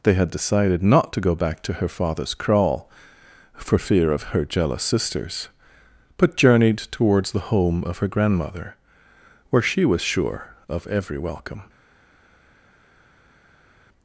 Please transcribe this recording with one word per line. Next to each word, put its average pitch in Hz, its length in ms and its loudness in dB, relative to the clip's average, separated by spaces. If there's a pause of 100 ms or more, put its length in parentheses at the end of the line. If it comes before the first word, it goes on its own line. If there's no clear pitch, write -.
They 104 100 4
had 92 180 2
decided 98 500 0
not 117 320 2
to 110 80 -4
go 90 140 0
back 80 280 -4
to 95 100 -6
her 87 140 -4
father's 80 460 -4
kraal, 95 560 0 (640)
for - 240 0
fear 85 340 2
of 73 120 -2
her 80 220 -2
jealous 76 380 -2
sisters, - 680 -4 (680)
but - 180 2
journeyed 117 420 6
towards 101 540 0
the 104 80 -4 (120)
home 87 320 2
of 87 160 -8
her 101 80 -2
grandmother, 92 680 -2 (760)
where 127 120 4
she 185 240 0
was 90 160 2
sure - 540 -4 (120)
of 85 200 -8
every 92 300 -4
welcome. 76 460 -10 (2500)